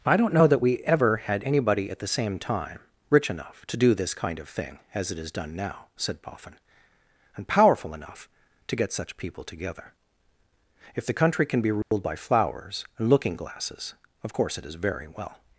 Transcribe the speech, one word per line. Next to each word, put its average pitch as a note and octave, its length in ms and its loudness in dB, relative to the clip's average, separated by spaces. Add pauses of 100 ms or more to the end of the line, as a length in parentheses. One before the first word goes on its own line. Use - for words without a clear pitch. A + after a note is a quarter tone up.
"I D3 120 6
don't A3 160 2
know D#3+ 140 8
that C#3 160 4
we B2 240 4
ever B2 320 4
had G2+ 260 -2
anybody G#2+ 480 2
at F#2 120 -8
the G#2 60 -6
same G#2 300 -2
time D#2+ 440 -6 (280)
rich C#3+ 220 4
enough - 340 -10
to - 120 -8
do A#2+ 180 6
this F#2 180 -4
kind E2 260 -4
of D2+ 80 -14
thing C#2 300 -8 (160)
as G2 180 -4
it E2+ 60 -6
is D#2+ 140 -8
done D#2 240 -8
now," F#2+ 320 -8 (100)
said - 240 -6
Boffin, - 360 -16 (800)
"and G#2 120 -10
powerful D3+ 480 4
enough - 340 -16 (380)
to - 80 -4
get A2+ 180 -2
such - 240 -8
people - 260 -10
together. E2 520 -12 (1000)
If - 120 -4
the A#2 100 -2
country E3 300 2
can B2 160 0
be G#2+ 80 2
ruled G#2 320 0
by D#2 120 -4
flowers F#2+ 720 -2 (140)
and A2 100 0
looking A#2+ 260 4
glasses, - 600 -12 (280)
of - 120 -10
course - 260 -4
it - 60 -14
is D2 100 -12
very E2 320 -4
well." F#2 320 -14 (200)